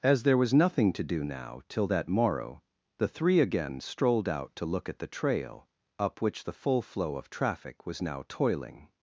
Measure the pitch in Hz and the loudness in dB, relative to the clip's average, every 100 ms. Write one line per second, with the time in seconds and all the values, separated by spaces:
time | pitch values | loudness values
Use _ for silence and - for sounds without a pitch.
0 | 131 135 131 131 123 135 175 - 104 - | 4 4 4 4 6 6 6 4 2 2
1 | 76 85 73 67 60 62 - - 98 92 | -2 -2 -2 -6 -10 -14 -8 -4 0 0
2 | - 101 117 69 58 71 _ _ _ _ | 0 2 2 0 -6 -12 _ _ _ _
3 | - - 165 185 107 85 73 65 - - | -4 0 2 4 4 0 -2 -8 -12 0
4 | 123 117 92 73 69 - 85 90 - - | 2 2 0 -4 -8 -6 -4 -4 -4 -10
5 | 80 - 147 101 62 55 _ _ _ - | -10 -4 -2 -2 -4 -14 _ _ _ -4
6 | 101 - 110 - - - 143 127 - - | -4 -2 -4 -4 -12 -6 -2 -2 -2 -4
7 | 82 67 - - 127 90 67 - - 82 | -4 -4 -10 -4 -4 -4 -12 -12 -10 -6
8 | 85 69 - - 131 80 60 60 78 _ | -6 -6 -12 -2 -2 -2 -6 -16 -20 _